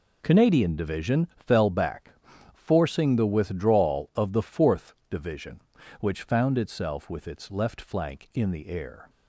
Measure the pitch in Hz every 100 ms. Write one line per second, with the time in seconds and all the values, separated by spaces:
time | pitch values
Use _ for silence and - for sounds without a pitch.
0 | _ _ - 180 240 156 90 78 78 78
1 | 82 143 170 _ - 117 107 92 82 -
2 | _ _ _ - - _ - 160 165 -
3 | 151 120 107 107 98 92 107 107 82 71
4 | 76 - 101 110 - - 147 87 - _
5 | _ 92 82 76 - - _ _ - -
6 | 104 95 - 117 131 127 107 - 85 73
7 | - 85 - 73 - 98 113 - - 98
8 | 76 71 - - 104 82 - 85 65 -
9 | - _